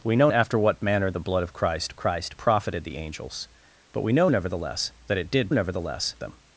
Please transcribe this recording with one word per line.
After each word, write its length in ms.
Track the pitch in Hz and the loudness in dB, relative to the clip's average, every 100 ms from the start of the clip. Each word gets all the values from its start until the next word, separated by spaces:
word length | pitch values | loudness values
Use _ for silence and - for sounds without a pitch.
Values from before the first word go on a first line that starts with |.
We 120 | 113 | 4
know 160 | 117 147 | 6 6
after 260 | 117 113 113 | 4 2 4
what 240 | 104 98 | 2 2
manner 280 | 104 101 95 | 0 2 0
the 100 | 90 | -2
blood 220 | 92 92 | -2 -2
of 100 | 85 | -2
Christ 440 | - 92 80 - - | -2 -2 -2 -6 -4
Christ 420 | 104 85 - - | -4 -2 -8 -2
profited 460 | - 107 - 87 | 2 2 0 -6
the 140 | 80 69 | -8 -10
angels; 500 | 78 76 - - - - _ _ _ | -10 -10 -12 -12 -14 -20 _ _ _
but 80 | 117 | -4
we 100 | 104 | 0
know 180 | 135 180 | 4 4
nevertheless 640 | 110 87 90 78 - - - - | 2 0 -4 -6 -6 -8 -10 -2
that 120 | 95 | -2
it 100 | 85 | 0
did 240 | 135 98 | 0 2
nevertheless 680 | 135 90 90 85 62 - - | 0 0 -4 -6 -6 -8 -8
them." 180 | 52 - _ | -14 -14 _